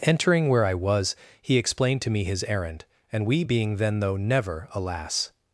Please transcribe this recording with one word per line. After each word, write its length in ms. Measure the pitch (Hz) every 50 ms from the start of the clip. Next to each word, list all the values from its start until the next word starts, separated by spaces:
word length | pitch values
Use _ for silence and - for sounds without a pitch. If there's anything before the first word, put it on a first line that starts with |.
Entering 480 | - 156 165 156 - 180 175 165 160 143
where 160 | 127 120 107
I 80 | 95 92
was, 420 | 90 90 98 104 104 95 - - - - - - _
he 160 | _ - 131
explained 440 | 123 113 - - - 131 127 135 131 -
to 60 | 117
me 140 | 110 104 98
his 200 | 87 98 90 -
errand, 400 | - 107 98 87 82 82 82 - _ _ _ _ _
and 140 | - 110 104
we 180 | 107 135 165
being 360 | 175 117 120 117 110 107 107
then 220 | 98 107 107 107 104
though 160 | 101 98 98
never, 520 | 98 98 110 131 135 107 95 82 80 95 - -
alas! 580 | 101 92 92 87 82 78 - - - - - _ _ _ _